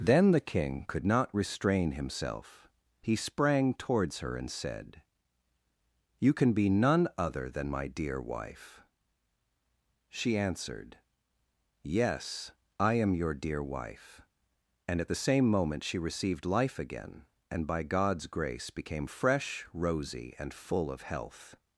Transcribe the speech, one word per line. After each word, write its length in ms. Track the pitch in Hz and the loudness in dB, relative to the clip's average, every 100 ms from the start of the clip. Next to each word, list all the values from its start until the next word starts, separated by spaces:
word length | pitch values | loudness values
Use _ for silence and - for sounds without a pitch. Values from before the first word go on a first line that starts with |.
Then 300 | 85 147 196 | 6 6 8
the 100 | 160 | 6
King 440 | - 92 71 67 - | 2 0 0 -4 -4
could 180 | - | -2
not 240 | 95 117 127 | 2 2 2
restrain 600 | 101 95 - 104 98 85 | -2 -2 0 2 2 0
himself; 760 | 69 67 - 65 55 - - - _ _ _ | -2 -6 -4 -6 -6 -12 -20 -20 _ _ _
he 120 | - | -2
sprang 600 | 110 - - 147 139 135 | -2 -2 0 2 4 2
towards 420 | 123 - 120 87 - | 0 0 0 0 -2
her, 180 | 65 | -6
and 140 | 62 64 | -6 -6
said, 540 | - 71 55 52 80 _ _ _ _ _ _ _ _ _ _ _ _ | -6 -6 -8 -12 -20 _ _ _ _ _ _ _ _ _ _ _ _
"You 160 | 127 | 2
can 200 | 156 127 | 6 4
be 180 | 104 101 | 4 4
none 360 | 98 127 165 175 - | 6 6 4 2 0
other 320 | 85 71 65 | -2 -2 -4
than 180 | 71 71 | -4 -4
my 180 | 67 69 | -4 -6
dear 320 | 67 73 65 | -4 -4 -4
wife." 640 | 58 58 55 - - - _ _ _ _ _ _ _ _ _ _ _ _ _ | -6 -8 -8 -12 -20 -20 _ _ _ _ _ _ _ _ _ _ _ _ _
She 260 | - 123 | -4 0
answered, 640 | 107 101 82 - 55 55 - _ _ _ _ _ _ _ _ | 2 0 -2 -6 -10 -12 -20 _ _ _ _ _ _ _ _
"Yes, 680 | - 95 120 71 - - - _ _ - | -2 2 2 -2 -6 -10 -12 _ _ 0
I 160 | 104 | 2
am 180 | 117 104 | 4 2
your 220 | 87 82 | 2 0
dear 260 | 71 80 73 | -2 -2 -4
wife," 640 | 71 67 57 52 - - _ _ _ _ _ _ - | -4 -6 -8 -14 -20 -20 _ _ _ _ _ _ -4
and 120 | 87 | -2
at 100 | 82 | 0
the 200 | 85 - | 0 2
same 240 | 135 123 | 4 6
moment 320 | 104 82 76 | 4 2 -2
she 160 | - 95 | -4 -4
received 460 | 80 - 98 82 | -4 -2 -2 -2
life 340 | 90 101 131 - | 0 0 0 -4
again, 460 | 67 60 50 50 - _ _ | -8 -8 -12 -16 -20 _ _
and 160 | 85 78 | -4 -2
by 160 | 82 | -2
God's 460 | 76 92 98 90 80 | 0 0 2 0 -4
grace 420 | 85 73 58 - | -4 -4 -6 -10
became 380 | - - 80 71 | -10 -6 -6 -6
fresh, 580 | - 127 139 - - - | 0 2 2 -2 -10 -10
rosy, 600 | 87 85 80 69 62 60 - | -2 0 0 -4 -8 -12 -8
and 160 | 71 | -10
full 380 | - - 92 76 | -10 -2 -2 -2
of 100 | 67 | -6
health. 540 | - 73 57 - - - _ | -6 -6 -6 -14 -20 -20 _